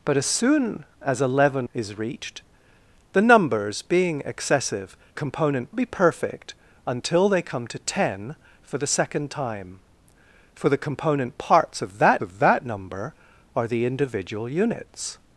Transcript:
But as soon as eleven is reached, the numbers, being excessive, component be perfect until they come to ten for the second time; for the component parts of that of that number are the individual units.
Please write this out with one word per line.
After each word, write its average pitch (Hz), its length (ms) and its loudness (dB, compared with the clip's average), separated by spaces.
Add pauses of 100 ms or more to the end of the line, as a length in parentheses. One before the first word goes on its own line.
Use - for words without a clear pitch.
But 143 140 0
as 135 80 0
soon 247 600 0 (160)
as 131 200 -2
eleven 135 520 2
is 104 240 -6
reached, - 460 -10 (680)
the 190 80 6
numbers, 131 600 4
being 175 440 0
excessive, 117 680 -2 (180)
component 143 640 -2
be 254 100 0
perfect - 680 0 (320)
until 165 420 0
they 190 140 2
come 120 260 -8
to - 120 -10
ten 120 560 -4 (300)
for 143 120 -8
the 139 100 -2
second 147 420 -2
time; 101 520 -8 (720)
for - 160 0
the 135 80 4
component 143 600 -2
parts - 440 4
of 101 160 -10
that 156 260 4
of 95 160 -8
that 165 280 4
number 98 500 -8 (400)
are 117 140 0
the 117 160 0
individual 120 640 -4
units. - 680 -4 (180)